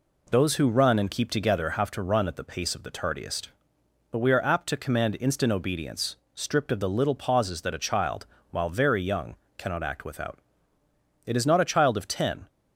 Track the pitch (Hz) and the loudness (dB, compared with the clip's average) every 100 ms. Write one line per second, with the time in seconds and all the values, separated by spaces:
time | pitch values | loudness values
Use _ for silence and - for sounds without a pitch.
0 | _ _ _ 120 151 147 139 113 135 110 | _ _ _ 4 4 4 4 6 4 4
1 | 98 - 113 110 104 95 80 - 101 - | 2 -2 -2 0 2 2 0 -2 -4 -4
2 | 90 107 90 - - - 85 - - - | 0 0 0 -4 -10 -6 -6 -6 -10 -6
3 | 85 71 52 - - _ _ _ _ _ | -4 -4 -6 -8 -10 _ _ _ _ _
4 | _ 117 127 127 139 170 - 147 - 120 | _ 0 4 4 2 0 0 -4 0 2
5 | 113 104 127 - 123 98 95 87 69 53 | 2 0 -2 2 2 2 -2 -4 -6 -6
6 | - - _ - - 147 - 113 98 104 | -8 -8 _ -12 -2 -2 0 -2 0 0
7 | 143 135 - 127 101 85 92 80 - 107 | 0 0 2 2 2 -4 -6 -6 -2 0
8 | 82 50 - _ _ 90 85 90 143 107 | 0 -4 -12 _ _ -4 -2 2 2 2
9 | 92 95 60 - _ - - 85 76 67 | 0 -4 -6 -16 _ -10 -6 -4 -4 -6
10 | - - - - _ _ _ _ _ _ | -10 -10 -10 -10 _ _ _ _ _ _
11 | _ _ - 120 123 175 180 175 143 104 | _ _ -4 0 4 4 4 4 4 2
12 | - - 135 - - _ _ | -4 -2 -2 -2 -12 _ _